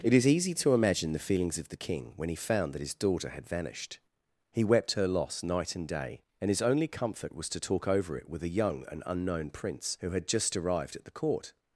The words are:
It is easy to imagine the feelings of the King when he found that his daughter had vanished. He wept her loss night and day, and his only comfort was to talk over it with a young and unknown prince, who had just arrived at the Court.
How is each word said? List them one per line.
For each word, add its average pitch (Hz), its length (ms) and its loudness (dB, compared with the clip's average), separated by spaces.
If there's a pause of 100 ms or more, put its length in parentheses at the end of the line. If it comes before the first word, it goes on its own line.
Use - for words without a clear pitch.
It 120 120 8
is 123 100 8
easy 170 300 4
to 143 180 4
imagine 98 380 4
the 78 80 0
feelings 90 400 0
of 78 100 -10
the - 80 -10
King 65 380 -6
when 78 140 -2
he 82 60 -2
found 87 380 0
that 71 80 -6
his 71 140 -6
daughter 87 340 0
had - 160 -12
vanished. - 540 -8 (520)
He 117 120 0
wept 110 300 4
her 98 140 2
loss 90 360 -2
night 87 320 -2
and 87 120 -4
day, 71 360 -6 (160)
and 95 100 0
his 98 120 2
only 139 260 2
comfort - 480 -6
was 82 140 -8
to - 100 -6
talk - 280 -2
over 92 300 2
it - 100 -10
with 78 140 -8
a 87 80 -2
young 87 380 0
and 78 180 -8
unknown 90 460 -2
prince, - 500 -6
who 92 80 -2
had 87 180 -2
just - 300 0
arrived 85 380 -2
at - 100 -14
the - 120 -16
Court. - 360 -2 (220)